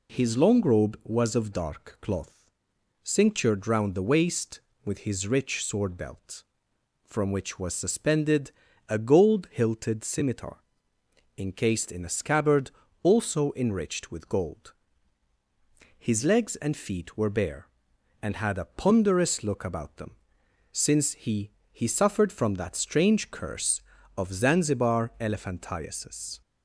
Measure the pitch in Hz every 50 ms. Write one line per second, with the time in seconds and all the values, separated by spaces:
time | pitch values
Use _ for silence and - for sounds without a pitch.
0 | _ _ - - 123 117 113 123 156 208 247 123 117 139 113 107 107 107 110 -
1 | _ - 110 117 117 113 - 123 110 104 98 95 82 76 76 - _ - - _
2 | - - 98 85 80 - _ _ _ _ _ _ _ _ _ _ _ _ _ _
3 | _ - - - 208 214 208 - - 117 107 98 95 110 113 110 107 101 90 95
4 | 92 107 143 160 170 175 - - - _ - - _ _ _ _ _ 104 98 -
5 | - 107 101 92 95 101 120 117 - - - - - - - 101 101 98 87 82
6 | 76 64 65 _ _ _ - - _ _ _ _ _ _ _ _ _ _ _ _
7 | _ _ - 110 101 98 98 98 - - - - 92 87 - - - 92 - -
8 | - 147 156 156 151 151 151 147 139 - _ _ _ _ _ _ _ - 110 107
9 | 113 117 143 170 214 220 220 202 175 - - - 117 113 113 - - 123 110 113
10 | - - - - 147 131 - - - - - _ _ _ _ _ _ _ _ _
11 | _ _ _ _ _ _ _ - 98 95 92 - 123 113 113 110 - - 90 87
12 | 87 87 - - - - 147 156 147 151 147 143 135 - _ _ _ _ _ _
13 | - 170 214 233 226 - - 156 147 147 - - 127 117 98 90 78 - - -
14 | - - - 82 - _ - 98 87 73 - _ _ - _ _ _ _ _ _
15 | _ _ _ _ _ _ _ _ _ _ _ _ _ _ _ _ - _ _ _
16 | - - 117 107 127 160 208 240 226 - - - - 151 151 - - - 98 90
17 | 85 - - - 107 107 101 113 101 78 71 71 - _ _ _ _ _ _ _
18 | _ _ _ _ - 107 98 - 110 104 98 90 85 _ _ - - 185 220 233
19 | 214 202 185 180 175 160 - - - 104 98 - - 92 85 80 76 - _ -
20 | 76 - - _ _ _ _ _ _ _ _ _ _ _ - - - - 147 151
21 | 143 - - - - 120 107 104 104 - _ _ _ _ _ - 120 117 - -
22 | 196 208 - - 214 196 - - 127 107 98 92 87 - - - - - - 143
23 | 175 208 220 202 - _ - - - 76 - - - - - - _ _ - -
24 | - - _ - 95 92 95 92 113 131 160 185 170 147 143 120 123 117 113 117
25 | 113 117 - - 117 107 104 101 - 98 92 85 - - 95 85 73 - - -
26 | - - - - - - - - _ _ _ _